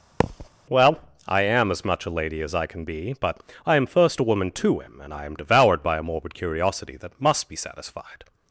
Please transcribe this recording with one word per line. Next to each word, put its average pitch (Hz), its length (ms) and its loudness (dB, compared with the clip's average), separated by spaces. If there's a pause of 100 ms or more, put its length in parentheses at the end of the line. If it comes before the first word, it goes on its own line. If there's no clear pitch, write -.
(680)
Well, 131 300 4 (280)
I 98 160 0
am 107 280 2
as 85 140 -4
much 90 220 -2
a 87 40 -6
lady 80 300 -4
as 78 140 -6
I 82 120 -2
can 82 180 -12
be, 85 340 -8
but - 220 -4 (260)
I 160 100 4
am 131 100 2
first 170 340 2
a - 20 2
woman; 101 300 0
to 135 280 0
him 69 200 -20
and 73 120 -14
I 73 120 -10
am 76 100 -10
devoured 90 480 4
by 80 160 0
a 78 40 -6
morbid 82 320 -8
curiosity 82 640 -4
that 90 220 -16
must 147 300 0
be - 60 -14
satisfied. - 720 -14 (260)